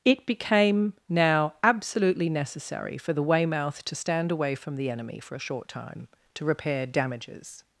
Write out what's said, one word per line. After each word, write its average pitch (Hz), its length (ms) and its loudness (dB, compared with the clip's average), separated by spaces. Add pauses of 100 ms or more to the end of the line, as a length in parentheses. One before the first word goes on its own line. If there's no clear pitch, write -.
It 254 220 4
became 208 680 4 (140)
now 160 460 4 (100)
absolutely 196 680 2
necessary - 680 -4
for 160 160 -4
the 147 80 0
"Weymouth" 156 640 0
to - 100 -8
stand 165 360 -2
away 147 240 -2
from 147 200 -10
the 135 140 -2
enemy 117 300 -8
for - 160 -14
a 123 40 -10
short - 280 -8
time 120 400 -12 (260)
to - 120 -8
repair 143 420 -2
damages. 127 760 -4 (160)